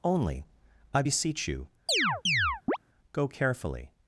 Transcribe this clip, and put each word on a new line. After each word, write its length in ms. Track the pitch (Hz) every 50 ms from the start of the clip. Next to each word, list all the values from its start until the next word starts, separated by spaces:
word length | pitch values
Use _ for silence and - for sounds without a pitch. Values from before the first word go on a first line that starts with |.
| -
Only, 420 | 175 185 175 120 80 67 65 71 - - _ - - _ - - - -
I 100 | 139
beseech 480 | 139 143 139 - - 160 147 - - -
you, 180 | 69 65 65 - _ _ _ - - - - 1047 807 640 - - - 1077 1077 - 1017 831 _ - - - _ _ _ _ _ _
go 160 | - 151 143
carefully. 680 | 135 - - 139 131 127 - - 82 67 60 64 - _ _ _